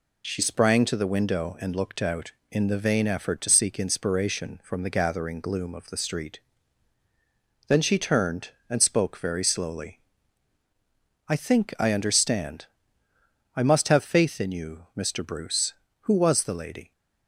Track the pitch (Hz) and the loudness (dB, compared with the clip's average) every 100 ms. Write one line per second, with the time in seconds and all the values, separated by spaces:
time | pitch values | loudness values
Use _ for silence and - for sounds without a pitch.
0 | _ _ - - - - 110 117 120 107 | _ _ -12 -4 -4 2 4 6 2 0
1 | 98 98 101 92 85 92 98 90 95 - | 0 0 0 0 -2 -6 -4 -2 -4 -4
2 | 95 82 - _ _ 107 101 101 107 110 | -4 -4 -8 _ _ -2 0 0 2 2
3 | 107 95 - 87 - - 101 - 95 - | 0 -2 -4 -4 2 2 2 -4 -4 -2
4 | 104 92 101 - 90 87 - 92 92 95 | 0 0 0 -4 -8 -12 -8 -6 -2 0
5 | 85 85 82 82 87 95 87 85 - - | 0 -2 -6 -6 -4 -4 -4 -10 -12 -8
6 | - 87 78 - _ _ _ _ _ _ | -6 -6 -8 -14 _ _ _ _ _ _
7 | _ _ _ _ _ _ _ 147 - 196 | _ _ _ _ _ _ _ 2 4 0
8 | - 131 90 85 - _ _ 120 - 117 | 2 2 2 -4 -10 _ _ 0 2 2
9 | 92 - 90 85 92 - 85 82 76 - | 0 -2 -4 -2 -2 -2 -4 -6 -10 -14
10 | _ _ _ _ _ _ _ _ _ _ | _ _ _ _ _ _ _ _ _ _
11 | _ _ - 156 - 247 202 - 113 104 | _ _ -4 -4 2 2 2 0 0 2
12 | 104 - - 113 76 78 - _ _ _ | 2 2 2 0 -2 -10 -20 _ _ _
13 | _ _ _ _ _ - 127 156 - 147 | _ _ _ _ _ 0 4 4 6 2
14 | - 175 165 - 95 90 78 80 87 - | 4 2 2 0 -4 -4 -8 -12 -12 -6
15 | 98 - 82 80 85 - - _ _ _ | -6 -6 -6 -8 -4 -2 -2 _ _ _
16 | - 196 170 143 - 87 80 80 - _ | 0 4 4 2 0 -6 -8 -12 -16 _
17 | _ _ | _ _